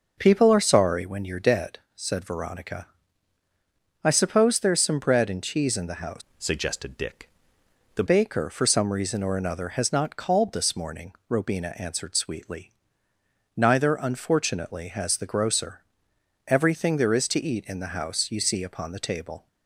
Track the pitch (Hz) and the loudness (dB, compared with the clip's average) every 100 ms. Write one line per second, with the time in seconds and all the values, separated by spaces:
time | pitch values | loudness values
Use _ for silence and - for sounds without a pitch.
0 | _ _ 190 196 226 214 - 107 92 87 | _ _ 6 8 8 6 6 6 6 0
1 | 92 98 92 90 123 110 - - _ - | -4 -8 -6 0 2 2 -2 -12 _ -12
2 | - 92 90 85 82 90 - 92 - _ | -6 -6 -4 -6 -6 -8 -10 -12 -12 _
3 | _ _ _ _ _ _ _ _ _ _ | _ _ _ _ _ _ _ _ _ _
4 | 156 147 185 214 226 233 202 175 - 151 | 2 2 4 4 4 4 2 2 0 0
5 | 139 123 107 92 - 156 139 110 85 87 | 2 4 2 -2 -4 -2 0 -2 -4 -6
6 | 82 - - _ - 76 73 - 67 67 | -10 -12 -20 _ -4 -2 -4 -6 -10 -8
7 | - - - _ _ _ _ _ _ - | -8 -8 -20 _ _ _ _ _ _ -6
8 | 104 185 214 - 78 - 131 113 101 98 | 2 4 4 -2 -4 0 2 2 2 -2
9 | 95 107 98 95 92 85 90 - 123 143 | -2 -2 -2 -2 -2 -4 -6 -4 -2 -2
10 | 156 - - 185 220 - - - 80 82 | -2 -6 0 0 2 -2 -4 -4 -8 -10
11 | 87 _ _ 113 101 95 85 - 90 - | -16 _ _ -4 -2 -4 -6 -8 -8 -8
12 | 87 - - 78 - 82 82 _ _ _ | -6 -6 -6 -10 -10 -12 -14 _ _ _
13 | _ _ _ _ _ - 117 127 147 151 | _ _ _ _ _ 2 4 4 2 0
14 | 131 127 - 160 - 87 85 85 85 107 | -4 -6 0 0 2 -4 -6 -10 -8 -6
15 | 87 - 95 104 107 - 85 - _ _ | -4 -4 -2 -2 0 0 -4 -14 _ _
16 | _ _ _ _ - 135 160 160 170 151 | _ _ _ _ 0 2 4 0 0 2
17 | 113 113 - 160 165 107 - 95 90 87 | 2 2 0 -2 -2 -4 -6 -8 -6 -6
18 | 80 - - 107 - 98 92 - 82 95 | -4 -4 -4 -2 -2 -2 -6 -8 -10 -8
19 | - 85 82 80 _ _ | -6 -6 -8 -16 _ _